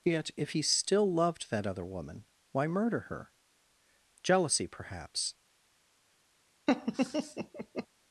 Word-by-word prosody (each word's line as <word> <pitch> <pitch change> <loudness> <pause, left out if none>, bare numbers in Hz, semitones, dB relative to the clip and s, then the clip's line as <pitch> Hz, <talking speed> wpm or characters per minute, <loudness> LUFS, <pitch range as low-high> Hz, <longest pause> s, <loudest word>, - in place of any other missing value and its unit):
Yet 160 -3 +1
if 150 -2 -3
he 155 - 0
still 195 +6 +5
loved 170 0 +1
that 105 -3 -1
other 95 -2 -5
woman, 90 -6 -11 0.3
why 135 +3 +1
murder 200 +7 +1
her? - - -11 0.9
Jealousy, 180 -4 +4
perhaps. - - -4
160 Hz, 95 wpm, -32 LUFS, 110-180 Hz, 0.9 s, still